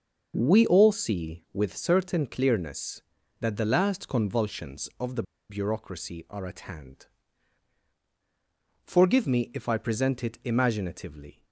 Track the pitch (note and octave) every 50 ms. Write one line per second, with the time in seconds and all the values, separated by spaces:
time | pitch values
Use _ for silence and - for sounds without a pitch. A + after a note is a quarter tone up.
0 | _ _ _ _ _ _ - - A2+ C3+ F#3 A3+ A3+ - F3 F#3 G#3+ A3 G#3 -
1 | - - G2+ F2 E2 D#2+ E2 - _ _ _ G2 G#2 F#2+ - - - - F3 F#3+
2 | F3+ - - E3 D3 - - - C3 C3+ A#2+ G2 E2+ D2 C#2 - - - - -
3 | _ _ _ _ _ _ _ _ A2+ A2+ G#2 G#2+ A2 G#2 B2 D#3 G3 G3+ G3 -
4 | - - - A#2+ A2 G2 G2 A#2+ A2 G2 - - - C#2 C#2 C#2+ - - _ _
5 | B2 B2 C3+ A2+ G2 _ _ _ _ - G#2 G2+ G2+ G#2 A2 G#2+ _ - F#2 E2+
6 | - - F2+ E2 - _ - G2+ F#2 F#2 F2 - - - F2 D#2 C#2 C2 C2+ _
7 | - _ _ _ _ _ _ _ _ _ _ _ _ _ _ _ _ _ _ _
8 | _ _ _ _ _ _ _ _ _ _ _ _ _ _ _ _ _ - - F3+
9 | F#3 F3+ A3+ C4 - D3 B2+ B2 A#2 - - - - - A2+ A2 - A#2+ A2 G#2
10 | C3 C3+ C3+ - B2 A2+ - _ - B2 A2+ B2 B2+ B2 A2 G#2+ F#2+ F2 E2 -
11 | - F2 D2+ D2 C#2+ D#2 - _ _ _